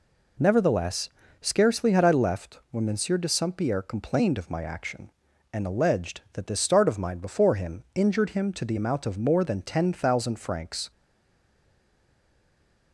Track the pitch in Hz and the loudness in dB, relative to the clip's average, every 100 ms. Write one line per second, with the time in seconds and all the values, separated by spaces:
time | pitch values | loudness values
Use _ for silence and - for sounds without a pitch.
0 | _ _ _ - 165 226 185 104 87 - | _ _ _ 0 4 4 4 2 0 -4
1 | - _ _ _ - - 220 226 233 185 | -8 _ _ _ -2 4 4 4 2 6
2 | 175 151 104 90 - - _ 117 110 110 | 6 6 4 0 -6 -20 _ -4 -2 -2
3 | - 180 170 - 170 180 156 95 - 107 | -2 -2 0 -2 -2 -2 -2 -2 -2 -8
4 | - 139 226 117 - 82 82 80 - - | -2 0 2 0 -4 -6 -6 -8 -10 -14
5 | 101 _ _ _ _ 110 95 101 165 107 | -18 _ _ _ _ -6 -4 0 0 0
6 | 87 - _ - 95 104 - 190 196 104 | -4 -14 _ -12 -6 -6 2 4 4 0
7 | 87 87 92 - 202 104 87 87 - - | -6 -6 -8 2 2 2 -4 -8 -8 0
8 | 208 196 208 196 196 180 113 110 107 143 | 2 2 -2 -2 -4 -4 -4 -2 -2 -2
9 | - 95 123 170 180 98 - 160 180 170 | -4 -2 0 2 0 -4 -4 -2 -2 0
10 | 131 123 120 110 - 85 82 - - _ | 0 0 -2 -6 -6 -6 -6 -10 -12 _
11 | _ _ _ _ _ _ _ _ _ _ | _ _ _ _ _ _ _ _ _ _
12 | _ _ _ _ _ _ _ _ _ | _ _ _ _ _ _ _ _ _